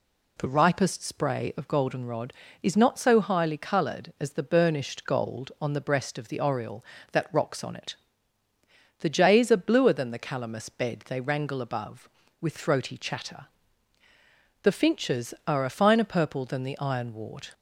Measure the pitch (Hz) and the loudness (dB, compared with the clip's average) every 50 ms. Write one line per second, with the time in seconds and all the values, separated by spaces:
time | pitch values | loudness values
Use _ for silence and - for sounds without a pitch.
0 | _ _ _ _ _ _ _ - - 135 131 151 156 180 175 - 196 170 - - | _ _ _ _ _ _ _ -8 -8 -2 4 4 4 4 4 2 0 -2 -2 -6
1 | - - - _ 156 139 123 123 123 - - - 135 - - 147 131 131 127 127 | -12 -14 -6 _ -2 -2 -2 -2 -4 -6 -6 -8 -6 -2 0 0 0 0 -4 -6
2 | 123 120 117 113 117 135 - - - - - _ - 202 147 208 233 277 - - | -8 -8 -6 -8 -8 -10 -12 -20 -20 -20 -16 _ -4 0 4 4 4 4 4 2
3 | - 262 233 226 180 - 196 175 165 160 151 143 - - - 196 160 120 - - | 4 4 4 4 4 2 0 0 0 -2 -2 -6 -4 0 0 0 0 0 -4 -8
4 | 123 - _ _ 156 139 - - 143 - 175 170 170 170 156 143 127 - - - | -12 -16 _ _ -8 -6 -6 -8 -4 2 4 4 4 4 2 0 -4 -6 -10 -12
5 | _ - 139 120 113 - 110 117 135 - - _ - 143 143 147 131 - 147 135 | _ -2 0 0 0 -2 -6 -10 -12 -12 -8 _ -4 -2 -2 -2 0 0 0 0
6 | - - - 147 113 - 151 - 139 143 135 123 113 110 104 107 - - - - | -2 -6 -12 -12 -12 -8 -6 -2 -2 -2 -2 -2 -6 -8 -10 -14 -16 -20 -20 -20
7 | - _ - 160 - - - 151 - - - - - 120 113 - _ - - _ | -20 _ 0 0 0 2 0 0 0 0 -6 -10 -10 -10 -10 -12 _ -14 -16 _
8 | _ _ _ _ _ _ _ _ _ _ _ _ _ _ _ _ _ _ _ _ | _ _ _ _ _ _ _ _ _ _ _ _ _ _ _ _ _ _ _ _
9 | - 170 139 - 175 180 202 233 247 226 233 190 - - 220 254 269 220 151 147 | -6 -2 4 6 6 8 8 6 6 6 4 2 4 4 4 6 6 6 4 2
10 | 135 120 117 117 - - 139 127 120 113 113 113 - - _ - 123 120 113 107 | -2 -6 -6 -10 -8 -6 -6 -6 -6 -6 -8 -10 -12 -14 _ -4 -4 -4 -4 -8
11 | - - 131 131 123 139 147 147 151 139 139 131 120 110 123 107 104 - 120 127 | -10 -8 -6 -4 -2 -2 -2 -2 -2 -4 -4 -6 -6 -4 -6 -6 -6 -8 -14 -18
12 | - _ _ _ _ _ _ _ - 156 - - - - 147 135 - - 131 - | -20 _ _ _ _ _ _ _ -6 -6 -6 -4 0 0 0 0 0 -6 -12 -10
13 | - - 139 - - - - - 143 _ _ _ _ _ _ _ _ _ _ _ | -8 -8 -8 -8 -8 -12 -14 -14 -20 _ _ _ _ _ _ _ _ _ _ _
14 | _ _ _ _ _ _ _ _ _ _ _ _ - 202 180 - - 311 320 - | _ _ _ _ _ _ _ _ _ _ _ _ 0 0 2 4 2 2 2 0
15 | - - 143 120 117 - - _ _ - 151 135 135 127 - - 202 208 226 226 | -4 -4 -4 -4 -4 -10 -14 _ _ -2 0 0 -2 -4 0 4 4 6 6 4
16 | 220 - - 185 156 - - 139 131 120 151 131 127 131 - - 143 139 131 123 | 2 0 0 0 0 0 -2 -8 -6 -4 -6 -6 -6 -6 -6 -6 -4 -4 -2 -4
17 | 120 120 107 110 110 110 - - - - - _ | -4 -8 -10 -10 -12 -12 -12 -14 -16 -18 -20 _